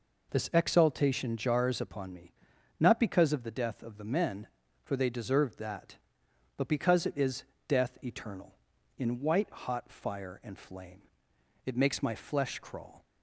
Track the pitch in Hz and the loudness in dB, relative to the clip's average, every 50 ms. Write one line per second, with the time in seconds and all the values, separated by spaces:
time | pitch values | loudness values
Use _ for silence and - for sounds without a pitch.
0 | _ _ _ _ _ _ - 131 - - - 170 - - - 175 165 151 - - | _ _ _ _ _ _ -2 -2 -2 2 2 2 2 4 4 6 6 4 4 2
1 | 147 139 131 - - 117 113 110 - 127 117 123 123 127 127 - 120 - - 107 | 0 2 2 0 -2 -4 -4 -2 0 0 0 2 2 0 0 -2 -6 -8 -8 -10
2 | 95 92 90 85 90 - _ _ _ _ _ _ _ _ _ _ 151 180 226 - | -8 -8 -10 -12 -16 -20 _ _ _ _ _ _ _ _ _ _ 6 6 6 6
3 | 240 - - 185 165 139 147 131 117 117 113 - 120 117 110 - - 117 104 104 | 2 2 4 4 4 4 2 -2 -4 -6 -4 -2 -2 -2 -4 -8 -12 -14 -12 -10
4 | 104 107 123 170 180 127 98 101 107 - _ _ _ _ _ _ _ - 139 127 | -6 -2 0 0 0 0 -2 -6 -10 -14 _ _ _ _ _ _ _ -4 -2 0
5 | 131 127 117 123 110 117 131 143 151 123 - - 107 110 104 92 - - - _ | 0 -2 -2 -4 -2 0 2 2 2 0 -2 -8 -8 -6 -6 -8 -12 -18 -20 _
6 | _ _ _ _ _ _ _ _ _ _ _ - 135 - 160 139 - 185 175 175 | _ _ _ _ _ _ _ _ _ _ _ -6 -2 -2 -2 2 4 4 4 4
7 | - 160 - 143 139 131 127 - - _ _ _ _ - 143 127 127 123 - - | 2 -2 0 0 0 0 0 -4 -10 _ _ _ _ 0 2 2 2 0 -4 -8
8 | - 120 - - - 113 101 92 92 - - _ _ _ _ _ _ _ _ - | -8 -8 -8 -8 -10 -8 -10 -10 -12 -16 -20 _ _ _ _ _ _ _ _ -4
9 | 127 117 123 123 135 151 160 190 214 - - - - - 123 120 - - - - | -4 -2 -2 -2 0 2 2 2 0 -2 -8 -10 -6 -4 -4 -4 -6 -10 -20 -8
10 | - 117 101 101 98 92 90 - - 110 98 - - - 92 92 92 87 90 - | -6 -6 -4 -4 -8 -10 -12 -12 -12 -14 -14 -14 -14 -14 -14 -14 -14 -14 -18 -20
11 | - _ _ _ _ _ _ _ _ _ _ _ _ 131 120 123 139 143 - - | -20 _ _ _ _ _ _ _ _ _ _ _ _ -4 0 2 2 2 2 0
12 | - 120 113 - - - - 143 135 - - - - - - 85 - - - - | -4 -4 -4 -6 -8 -2 -2 -2 0 -2 -4 -10 -12 -12 -12 -12 -12 -14 -20 -20
13 | _ _ _ _ | _ _ _ _